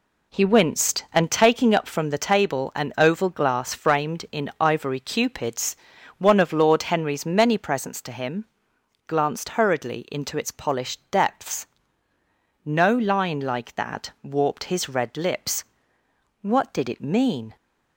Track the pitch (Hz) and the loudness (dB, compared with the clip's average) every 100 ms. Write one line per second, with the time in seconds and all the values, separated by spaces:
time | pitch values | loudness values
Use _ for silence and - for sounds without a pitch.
0 | _ _ _ - 196 226 160 - - - | _ _ _ 0 4 6 4 0 -4 -4
1 | - 165 165 - 226 240 240 208 - - | -2 0 0 4 4 6 4 4 0 -4
2 | 156 143 - 202 196 135 135 143 147 - | -2 -4 2 2 2 -2 -4 -6 -6 4
3 | 160 165 190 165 143 123 131 - 156 143 | 4 4 -2 0 0 0 -4 -2 2 2
4 | 151 165 - 147 143 - 156 156 139 131 | 0 -8 -8 -8 -8 0 2 2 -2 -6
5 | - - 247 - 117 - - - _ - | -4 -2 -2 -2 -6 -4 -8 -8 _ -20
6 | - _ 190 202 170 156 156 156 - 170 | -20 _ 4 6 4 4 4 4 2 -2
7 | 156 143 165 185 240 214 - 135 - - | -2 -6 -2 2 2 2 -2 -6 -6 -12
8 | - 117 127 180 220 _ _ _ _ _ | -12 -8 -8 -8 -12 _ _ _ _ _
9 | - 160 151 - - - 214 160 123 117 | -4 -2 -2 -4 -6 0 2 2 -4 -10
10 | - 147 143 151 - - - 131 127 - | -8 -8 -6 -6 -8 -6 -4 -4 -6 -12
11 | _ 196 170 _ - - - _ _ _ | _ 0 0 _ -12 -12 -12 _ _ _
12 | _ _ _ _ _ _ 151 151 185 247 | _ _ _ _ _ _ -4 2 2 2
13 | 202 196 185 151 135 123 - - 117 - | 0 0 -2 -2 -4 -4 -6 -8 -8 -8
14 | - _ - 143 143 - - 180 - 131 | -12 _ -6 0 0 -2 -6 -6 -4 -4
15 | 120 147 175 - - - - _ _ _ | -4 -4 -4 -4 -6 -8 -10 _ _ _
16 | _ _ _ _ 202 247 254 - 123 - | _ _ _ _ -2 0 0 -4 -6 -6
17 | 135 208 262 143 110 - _ _ _ | -2 0 0 -2 -8 -18 _ _ _